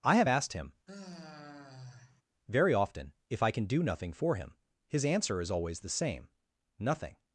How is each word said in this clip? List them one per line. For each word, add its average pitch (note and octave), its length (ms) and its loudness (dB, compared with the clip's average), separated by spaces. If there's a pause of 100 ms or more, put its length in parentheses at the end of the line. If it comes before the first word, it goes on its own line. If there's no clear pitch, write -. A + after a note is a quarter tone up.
I D3 120 6
have A3 140 6
asked C3+ 260 2
him, D2 180 -6 (1800)
very C#3+ 260 4
often, D#2+ 400 0 (160)
if A2 100 -4
I A2+ 120 6
can A2 140 0
do C#3+ 180 0
nothing F2+ 280 -2
for D#3 220 -2
him; - 220 -8 (320)
his C#3+ 160 -2
answer C#3+ 360 0
is E2+ 80 -4
always E2+ 300 -2
the F2+ 100 -12
same. E2+ 420 -4 (500)
"Nothing." G2+ 380 -4 (180)